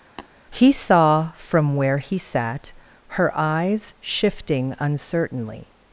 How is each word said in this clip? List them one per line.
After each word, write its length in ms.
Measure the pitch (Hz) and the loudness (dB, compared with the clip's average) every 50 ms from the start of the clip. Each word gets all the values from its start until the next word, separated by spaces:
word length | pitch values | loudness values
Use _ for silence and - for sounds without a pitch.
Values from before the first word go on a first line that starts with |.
| _ _ _ - - _ _ _ _ - | _ _ _ -20 -20 _ _ _ _ -18
He 220 | - - 240 262 | 2 4 6 6
saw 580 | 269 - - - 190 170 160 151 151 156 160 160 - | 6 4 2 4 4 6 6 6 4 2 0 -2 -8
from 380 | - - - - 165 151 143 143 | -16 -8 0 2 2 2 2 0
where 240 | 139 139 135 135 143 | 0 0 0 0 -2
he 180 | - - 196 | -4 -4 -6
sat 560 | 180 - - - 135 117 113 123 143 - - - - - _ - _ _ - - | -6 -6 -4 -4 -4 -2 -2 -6 -8 -10 -12 -16 -16 -20 _ -20 _ _ -10 -2
her 180 | - 180 156 - | -2 0 0 0
eyes 600 | 156 156 156 156 160 170 190 214 220 - - - _ | -2 -2 0 0 0 0 0 -2 -4 -4 -10 -20 _
shifting 760 | - - - - - 202 - - - - 151 131 127 131 - - | -10 -8 -4 0 0 -2 -2 -4 -4 -2 -2 -2 -2 -4 -4 -4
uncertainly. 880 | 147 143 147 139 - - - 170 165 - 127 127 113 107 107 110 - _ _ _ _ _ | -2 -2 -2 -4 -4 -4 -2 -2 -2 -2 -4 -8 -8 -8 -12 -14 -18 _ _ _ _ _